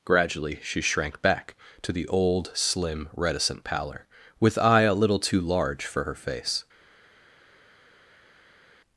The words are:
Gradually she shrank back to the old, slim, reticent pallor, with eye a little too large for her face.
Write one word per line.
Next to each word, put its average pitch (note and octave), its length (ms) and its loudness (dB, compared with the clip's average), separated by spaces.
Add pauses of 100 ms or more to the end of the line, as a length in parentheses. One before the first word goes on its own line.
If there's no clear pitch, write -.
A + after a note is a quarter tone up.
Gradually E2+ 580 0
she - 180 -4
shrank D2+ 400 -4
back - 340 0 (280)
to - 80 -4
the F2 160 -4
old, F#2 460 0
slim, D#2 640 -4
reticent - 480 -2
pallor, D2 420 -6 (340)
with A2 180 4
eye A2+ 240 6
a A2 120 4
little G#2 260 2
too G2 220 2
large E2 440 -2
for - 180 -4
her - 120 -6
face. - 480 -6 (2250)